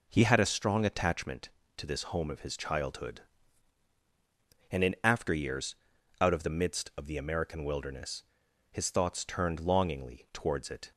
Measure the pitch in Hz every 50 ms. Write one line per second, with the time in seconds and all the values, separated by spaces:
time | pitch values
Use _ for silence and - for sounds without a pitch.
0 | _ _ - - 117 110 120 110 101 - - - - 110 101 110 110 101 - -
1 | - 85 82 - - - 65 60 - - _ _ _ _ _ - - 73 71 71
2 | - - - 87 80 76 69 - - 67 - - - - 80 76 71 67 - -
3 | - 60 - - - _ _ _ _ _ _ _ _ _ _ _ _ _ _ _
4 | _ _ _ _ _ _ _ _ _ _ - _ _ _ - 92 92 92 92 -
5 | - 113 117 - - - 85 78 71 65 67 67 - - - _ _ _ _ _
6 | _ _ _ _ 92 92 87 80 80 82 80 82 90 87 - - - - _ -
7 | 73 73 76 71 69 76 80 82 80 - - 80 73 73 73 71 69 69 67 64
8 | 64 - - - _ _ _ _ _ _ _ _ _ _ - 104 - - - 98
9 | 90 87 - - - - - - 90 85 82 78 82 90 92 95 92 87 73 67
10 | 65 62 - - - _ - - - 80 71 69 65 - 69 65 - - _